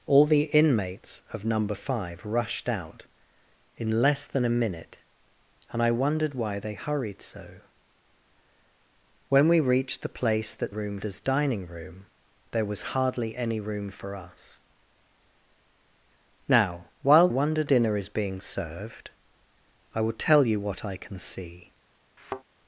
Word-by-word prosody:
All 140 Hz, +1 st, +8 dB
the 150 Hz, -1 st, +4 dB
inmates 125 Hz, -, +2 dB
of 110 Hz, -1 st, -8 dB
Number 110 Hz, -2 st, 0 dB
Five 100 Hz, -7 st, -5 dB
rushed 115 Hz, +2 st, -2 dB
out 95 Hz, -10 st, -5 dB, 0.7 s
in 110 Hz, 0 st, 0 dB
less 145 Hz, +2 st, +3 dB
than 135 Hz, -3 st, -1 dB
a 120 Hz, 0 st, +1 dB
minute, 95 Hz, -9 st, -4 dB, 0.7 s
and 115 Hz, -, -2 dB
I 120 Hz, 0 st, +4 dB
wondered 145 Hz, +5 st, 0 dB
why 110 Hz, -5 st, -3 dB
they 105 Hz, +1 st, -6 dB
hurried 125 Hz, -4 st, -4 dB
so. -, -, -10 dB, 1.8 s
When 140 Hz, +2 st, +6 dB
we 170 Hz, 0 st, +6 dB
reached 130 Hz, -2 st, +1 dB
the -, -, -5 dB
place 110 Hz, -2 st, -1 dB
that 100 Hz, -, -5 dB
room 105 Hz, -1 st, -5 dB
as 100 Hz, -2 st, -4 dB
dining 135 Hz, -8 st, 0 dB
room, 85 Hz, +3 st, -13 dB, 0.5 s
there 110 Hz, -2 st, 0 dB
was 100 Hz, -3 st, -4 dB
hardly 130 Hz, -4 st, -1 dB
any 115 Hz, -3 st, -2 dB
room 105 Hz, -1 st, -5 dB
for 100 Hz, 0 st, -9 dB
us. 90 Hz, -2 st, -14 dB, 1.9 s
Now, 85 Hz, 0 st, +3 dB, 0.2 s
while 155 Hz, +6 st, +8 dB
wondered 155 Hz, -1 st, 0 dB
dinner 120 Hz, -7 st, +3 dB
is 100 Hz, -1 st, -3 dB
being 100 Hz, -3 st, -3 dB
served, 100 Hz, +4 st, -7 dB, 0.8 s
I 110 Hz, -, -1 dB
will 110 Hz, 0 st, 0 dB
tell 145 Hz, +3 st, +5 dB
you 110 Hz, -2 st, +1 dB
what 100 Hz, -1 st, -5 dB
I 100 Hz, -2 st, -5 dB
can 95 Hz, +1 st, -11 dB
see. 90 Hz, -1 st, -3 dB
110 Hz, 140 wpm, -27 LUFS, 100-130 Hz, 1.9 s, All